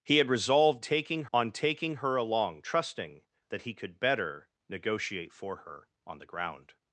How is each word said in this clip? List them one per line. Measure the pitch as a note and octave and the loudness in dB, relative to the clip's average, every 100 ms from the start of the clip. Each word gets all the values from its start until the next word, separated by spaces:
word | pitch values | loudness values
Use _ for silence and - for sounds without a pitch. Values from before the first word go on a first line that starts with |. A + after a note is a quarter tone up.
He | - D3 | 6 4
had | B2+ | 6
resolved, | B2 G2+ C#3 D#3 B2 | 2 4 6 6 4
taking, | - D3+ D3+ D#3+ C#3+ | -2 -2 0 -6 0
on | A#2+ A2+ | 0 0
taking | - D3+ D3+ D#3+ C#3+ | 0 -2 -2 -6 -4
her | C3+ C3 | -2 0
along, | A2+ A2+ G2 D#2 | 0 0 0 -4
trusting | - E3 D#3+ - E2 C#2+ _ _ _ | -2 -2 -2 -10 -10 -14 _ _ _
that | G#2 | -8
he | B2 | -8
could | A2 F#2 F2 | -10 -12 -2
better | B2+ B2+ E2+ C#2+ _ _ _ | 0 0 -4 -8 _ _ _
negotiate | F#2+ A2 G#2+ - F#2+ E2+ | -8 -4 -4 -4 -8 -10
for | - G2 F2+ | -12 -10 -10
her | - D2 _ _ - | -12 -20 _ _ -18
on | D2+ | -16
the | C#2+ | -12
ground. | F2 F2 C#2+ C#2 _ _ | -8 -8 -8 -20 _ _